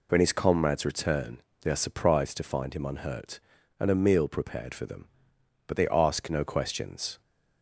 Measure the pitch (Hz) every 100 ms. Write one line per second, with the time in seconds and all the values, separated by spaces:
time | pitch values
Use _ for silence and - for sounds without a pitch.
0 | _ 87 87 - 98 85 80 71 - -
1 | - 73 58 60 _ _ 82 71 - -
2 | 87 76 69 - - 69 67 73 69 69
3 | 76 62 - - _ _ _ _ 98 95
4 | 101 92 73 - - 58 60 - - 50
5 | - _ _ _ _ _ - 76 90 80
6 | 78 - - 78 71 76 67 - 50 50
7 | - - _ _ _ _